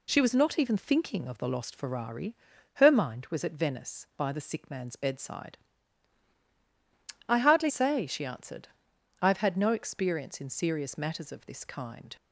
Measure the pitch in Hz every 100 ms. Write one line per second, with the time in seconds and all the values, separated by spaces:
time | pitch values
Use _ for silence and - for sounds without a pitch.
0 | - - 254 247 302 - 262 214 - 277
1 | - 196 127 120 127 127 - - 131 127
2 | 117 117 185 - _ - _ - 285 262
3 | 139 113 - 160 175 147 156 131 - -
4 | - - 139 147 - - - 135 123 -
5 | 139 131 - - - - _ _ _ _
6 | _ _ _ _ _ _ _ _ _ _
7 | - - - 240 269 320 311 - 262 294
8 | 147 - 135 127 - - - _ _ _
9 | _ _ 185 196 208 180 208 226 - -
10 | 185 165 135 - 135 - 165 160 139 -
11 | 147 160 151 - - 123 - - 120 123
12 | 127 - _